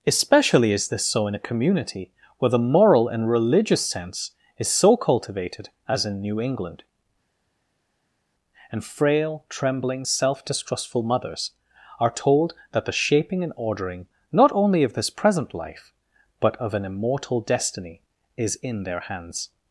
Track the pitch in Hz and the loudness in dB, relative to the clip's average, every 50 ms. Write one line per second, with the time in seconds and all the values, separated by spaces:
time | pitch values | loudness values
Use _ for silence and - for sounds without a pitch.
0 | _ 147 - - - - - 294 - - - 139 120 107 101 98 - - 120 107 | _ 2 0 0 2 4 4 4 6 6 4 4 4 4 2 0 -2 -4 -4 -4
1 | - - - 117 104 104 101 101 - - 120 113 120 175 196 156 113 - - 98 | -2 -2 0 0 0 0 -2 -6 -6 -4 -2 0 2 2 0 0 -2 -6 -10 -10
2 | 92 _ _ _ _ _ _ _ 131 123 120 120 120 123 139 180 214 214 165 120 | -12 _ _ _ _ _ _ _ 0 2 2 2 2 4 6 6 8 8 8 6
3 | 113 120 - 113 110 113 117 117 113 117 139 196 220 - - - - - - 95 | 4 2 -2 -2 0 2 2 2 2 4 2 2 4 2 0 0 0 -4 -6 -6
4 | 87 90 - - - - _ _ _ _ _ _ 117 - - - - 202 233 - | -8 -8 -10 -12 -12 -12 _ _ _ _ _ _ -4 -2 0 4 6 6 6 6
5 | - - 135 107 - - 98 98 - - - - 104 - _ _ _ - 110 95 | 4 0 0 0 -2 -6 -8 -6 -6 -8 -10 -12 -18 -18 _ _ _ -4 -2 -2
6 | 98 107 101 98 101 104 107 107 117 131 131 110 92 85 78 - _ _ _ _ | -2 -4 -4 -4 -4 -4 -4 -2 -4 -4 -4 -4 -6 -8 -10 -14 _ _ _ _
7 | _ _ _ _ _ _ _ _ _ _ _ _ _ _ _ _ _ _ _ _ | _ _ _ _ _ _ _ _ _ _ _ _ _ _ _ _ _ _ _ _
8 | _ _ _ _ _ _ _ _ _ _ _ _ - _ - 110 - - - - | _ _ _ _ _ _ _ _ _ _ _ _ -16 _ -8 -8 -8 -10 -4 0
9 | 147 147 147 151 156 160 156 151 _ _ - - 139 131 131 131 127 127 131 131 | 0 2 2 2 0 -2 -6 -10 _ _ -8 -2 -2 -2 -2 -2 -4 -4 -4 -4
10 | 135 - - - 139 131 139 - _ - - - - - 117 - - - - 123 | -4 -4 -2 0 0 0 0 -2 _ -6 -6 -6 -4 -6 -6 -6 -6 -4 -4 -2
11 | 113 113 120 127 - 87 82 - - - _ _ _ _ _ _ - - - - | 0 0 -2 -2 -2 -6 -10 -10 -10 -10 _ _ _ _ _ _ -20 -20 -4 0
12 | 117 117 - - - 139 139 147 165 170 - - - _ - 110 - - - - | 0 0 0 0 2 4 4 4 2 0 -4 -12 -20 _ -4 -4 -4 -2 -4 -4
13 | - - 147 147 156 - 190 185 180 156 - - 117 110 104 95 95 92 90 90 | 0 2 2 2 2 0 -4 -4 -4 -6 -6 -6 -4 -4 -4 -4 -6 -8 -8 -10
14 | 90 _ _ _ _ _ - 190 262 285 - 202 202 202 190 170 143 113 - 110 | -16 _ _ _ _ _ 4 6 6 6 6 2 2 4 4 4 2 2 0 -4
15 | 110 - _ - - 208 202 165 117 - - 87 80 78 73 - - _ _ _ | -6 -6 _ 2 2 2 2 2 -4 -4 -8 -10 -10 -10 -14 -18 -20 _ _ _
16 | _ _ _ _ _ _ _ _ - 107 - - 123 107 104 101 98 95 95 98 | _ _ _ _ _ _ _ _ 0 0 0 0 -6 -4 -4 -4 -4 -6 -6 -4
17 | 107 120 135 139 - - 127 120 107 - 127 - - - - - 92 85 80 _ | -4 -2 -4 -4 -4 -4 -4 -4 -2 -2 -2 -2 -2 -6 -8 -8 -14 -14 -16 _
18 | _ _ _ _ _ _ _ - 113 104 - - - 131 117 104 95 92 87 87 | _ _ _ _ _ _ _ -6 -4 -4 -4 -6 -8 -8 -8 -6 -6 -6 -8 -8
19 | - - 101 90 85 85 101 - - - _ _ _ _ | -8 -8 -10 -10 -10 -12 -12 -12 -12 -12 _ _ _ _